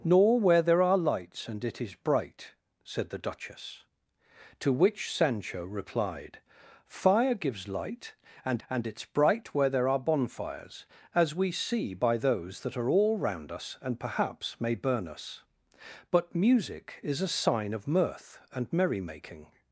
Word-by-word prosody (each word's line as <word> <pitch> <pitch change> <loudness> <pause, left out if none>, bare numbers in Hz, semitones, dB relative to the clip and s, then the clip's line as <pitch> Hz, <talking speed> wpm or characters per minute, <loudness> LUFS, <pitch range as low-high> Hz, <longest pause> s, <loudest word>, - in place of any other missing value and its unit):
"Nor 195 +8 +7
where 170 -5 +6
there 170 +2 +5
are 185 +1 +5
lights 150 - -2
and 110 0 -8
it 120 - -4
is 115 -7 -6
bright," - - -2 0.3
said - - -5
the - - -6
duchess; - - -9 0.8
to 135 - +2
which 195 - +2
Sancho 105 - 0
replied, 100 +2 -5 0.5
"Fire 235 +7 +3
gives 130 - -4
light, 240 - -7 0.3
and 125 -3 -2
and 120 -3 -2
it's 110 0 -8
bright 175 +10 +2
where 140 -2 +3
there 130 -1 +1
are 135 +1 +2
bonfires, 135 -3 -3 0.3
as 165 -3 +3
we 190 0 +1
see 210 - -2
by 115 +5 +2
those 95 -7 -1
that - - -5
are 120 0 -1
all 215 +2 +4
round 80 - -4
us - - -8
and - - -4
perhaps - - -3
may 115 0 0
burn 120 - -1
us; 75 - -11 0.7
but 175 -1 +2
music 215 +4 +1
is 145 +1 -2
a 190 - 0
sign 110 - +1
of 110 +4 -7
mirth 180 +2 -1
and 125 -3 -5
merrymaking." 85 - -3
135 Hz, 155 wpm, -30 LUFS, 110-185 Hz, 0.8 s, Nor